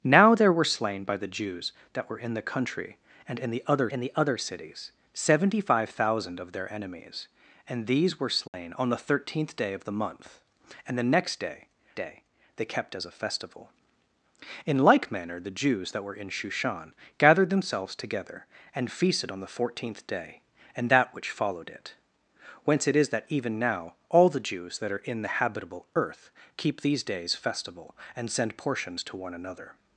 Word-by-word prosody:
Now 195 - +11
there 215 -5 +7
were 165 -2 +3
slain 105 -9 0
by 100 +1 -2
the 100 - -7
Jews 95 -2 -5 0.2
that - - -5
were - - -7
in 115 -1 -6
the 110 - -4
country, 130 +2 -4 0.3
and 125 - -6
in 125 -1 -4
the 120 +2 -4
other 145 -5 +3
in 135 -3 -5
the 130 - -5
other 145 -7 +2
cities, - - -8 0.2
seventy 195 +7 +4
five 115 - +2
thousand 105 -5 -1
of 90 0 -12
their 95 +2 -7
enemies, 100 -4 -10 0.4
and 120 -3 -5
these 155 +8 +2
were 135 -3 -2
slain 90 -4 -2
on 130 -1 0
the 120 - -1
thirteenth 155 +1 -1
day 100 - -2
of 95 - -10
the 105 - -6
month, 105 -4 -6 0.5
and 125 - -4
the 120 - 0
next 125 - +2
day - - -8 0.3
day - - -8 0.4
they - - -3
kept - - -5
as - - -6
a - - -15
festival. - - -6 1.0
In 145 -4 +2
like 240 - +7
manner 85 -1 -6
the 100 +3 -9
Jews 95 -2 0
that - - -4
were 100 0 -9
in 100 -2 -11
Shushan - - -4 0.2
gathered 165 +6 +9
themselves 185 - -1
together, - - -8 0.3
and 125 -4 -3
feasted 180 -1 +1
on 95 -1 -9
the 95 - -12
fourteenth 120 -2 -5
day, - - -7 0.4
and 120 -1 -2
that 130 -1 +7
which - - -6
followed - - -4
it; - - -16 0.7
whence 150 0 +3
it 140 - +4
is 150 -4 +5
that 110 -2 -2
even 120 -7 -2
now 95 -9 -1 0.2
all 175 +2 +9
the 140 -5 -3
Jews 90 -6 -6
that 105 - -4
are 100 +1 -5
in 115 -3 -5
the 100 - -2
habitable - - -3
earth - - -2 0.2
keep 150 - -2
these 145 -4 +1
days 85 0 -2
festival, - - -6 0.2
and 120 -2 -6
send 115 -4 -1
portions 90 -1 -4
to - - -11
one 95 -1 -9
another. 90 +2 -12
120 Hz, 190 wpm, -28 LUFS, 100-145 Hz, 1.0 s, Now